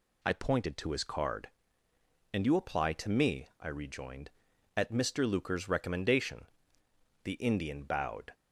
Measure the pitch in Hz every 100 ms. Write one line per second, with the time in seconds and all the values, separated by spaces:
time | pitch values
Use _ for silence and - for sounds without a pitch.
0 | _ _ 87 92 - 131 85 73 85 71
1 | - - 71 55 - _ _ _ _ _
2 | _ _ _ 101 104 170 - 87 80 82
3 | 107 110 143 71 - _ 82 73 71 -
4 | 65 65 71 _ _ _ _ - 101 117
5 | 127 - 127 98 - 90 92 87 - 90
6 | 95 131 - 60 - _ _ _ _ _
7 | _ _ - 90 120 104 76 71 69 73
8 | 65 52 - - _